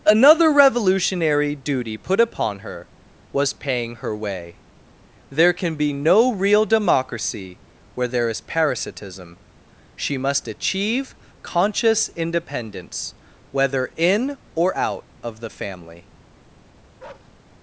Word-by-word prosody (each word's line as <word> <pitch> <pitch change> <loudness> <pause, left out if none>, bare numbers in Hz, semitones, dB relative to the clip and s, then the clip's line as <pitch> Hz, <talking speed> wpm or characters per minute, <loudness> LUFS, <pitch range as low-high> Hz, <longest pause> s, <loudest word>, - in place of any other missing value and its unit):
Another 300 +10 +7
revolutionary 185 - +3
duty 130 -6 -4
put 185 - -2
upon 225 - +1
her 90 -4 -11 0.4
was 140 0 0
paying 120 -4 -4
her 110 -2 -5
way. 95 -5 -7 0.7
There 165 +6 +4
can 175 -2 -3
be 150 -1 0
no 190 - +4
real 205 +2 +3
democracy 120 - 0 0.3
where 125 0 -2
there 120 -1 0
is 115 - -4
parasitism. 100 - -4 0.6
She 140 - -3
must 135 0 -1
achieve 210 - -2 0.3
conscious 215 +4 +2
independence 165 - -5 0.4
whether 135 -1 0
in 210 - +1 0.2
or 175 +3 +1
out - - -3 0.2
of 115 -1 -8
the 115 - -7
family. 85 -5 -11
145 Hz, 110 wpm, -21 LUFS, -, 0.7 s, Another